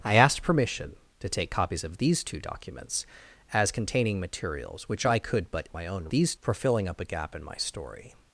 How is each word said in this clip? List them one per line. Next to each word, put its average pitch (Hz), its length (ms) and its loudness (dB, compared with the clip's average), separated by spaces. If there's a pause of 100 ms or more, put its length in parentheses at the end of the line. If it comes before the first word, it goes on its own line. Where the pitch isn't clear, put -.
I 107 120 2
asked 127 260 8
permission 117 540 0 (240)
to 95 100 -4
take 90 220 -2
copies 85 320 0
of 85 140 -10
these 160 260 2
two - 160 -8
documents, - 640 -8 (480)
as 107 180 4
containing 110 480 0
materials, 76 680 -6
which 107 160 -2
I 117 140 4
could - 320 -2
but 80 200 -4
my 85 160 -6
own 92 220 -6
these, 160 300 2
for 117 140 -2
filling 113 340 2
up 87 120 -6
a 90 60 -4
gap 80 300 -6
in 76 80 -10
my 78 140 -12
story. - 560 -8 (200)